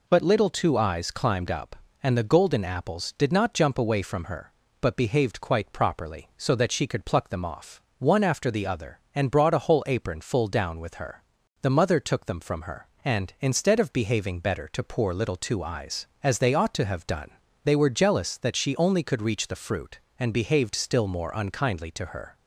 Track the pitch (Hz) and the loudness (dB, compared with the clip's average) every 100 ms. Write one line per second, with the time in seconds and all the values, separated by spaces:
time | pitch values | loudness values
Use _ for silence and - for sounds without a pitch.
0 | _ 175 160 214 202 - 170 117 104 85 | _ 4 6 4 2 2 2 2 2 -2
1 | 90 - 127 95 87 80 64 - - _ | -6 -2 0 0 -2 -4 -6 -18 -20 _
2 | 139 120 107 165 190 135 90 90 - 87 | 0 0 4 4 4 0 -2 -6 -8 -10
3 | - - 143 185 233 - 151 - 113 107 | -10 -2 0 2 0 2 0 2 0 0
4 | 92 95 85 82 - _ _ _ 127 - | -2 -6 -6 -10 -10 _ _ _ -2 0
5 | 113 147 131 - - 120 - - 107 - | 0 2 0 -4 -2 -2 -2 0 0 0
6 | 78 78 - _ - 120 120 - 147 104 | -10 -12 -18 _ -2 0 0 0 -2 -4
7 | - 143 - 95 87 - - - _ _ | 0 -2 0 -6 -6 -8 -14 -20 _ _
8 | 127 208 196 - 135 107 98 87 73 - | 2 4 2 0 -2 -2 -2 -4 -8 -16
9 | _ 139 135 147 156 160 - 156 - 123 | _ -2 2 4 4 2 4 2 4 -2
10 | - 80 - 131 110 113 90 82 82 - | -2 -8 -2 0 2 0 -2 -6 -10 -10
11 | 65 - _ _ _ _ 135 135 180 165 | -12 -12 _ _ _ _ 2 4 4 2
12 | - - - 87 - 85 80 73 - _ | 0 -4 -2 -8 -6 -8 -8 -12 -16 _
13 | 143 110 92 _ 135 127 - 220 185 135 | -2 -2 -4 _ -2 2 2 2 2 -2
14 | 101 117 98 87 101 85 73 - - - | 0 0 0 -4 -2 -2 -6 -8 -6 -2
15 | 104 90 110 90 - 110 78 78 69 - | 0 0 -2 -4 -4 -4 -4 -8 -8 -10
16 | - _ 139 120 127 147 214 - 101 90 | -10 _ -2 2 2 2 0 0 -2 -4
17 | - 80 - _ _ _ 147 147 147 117 | -4 -6 -6 _ _ _ 2 4 4 4
18 | 196 156 82 - 123 - - 135 175 185 | 2 2 -2 -4 -4 -2 -2 2 2 2
19 | - 120 107 107 - 92 - 90 64 - | 0 -2 0 -2 -4 -8 -6 -6 -6 -18
20 | _ _ 127 110 107 156 113 - - 131 | _ _ -2 -2 2 2 2 -4 0 0
21 | 101 90 85 110 101 - 135 87 82 - | 0 -2 -4 -4 -6 -2 -4 -4 -8 -10
22 | 92 64 50 _ | -10 -10 -14 _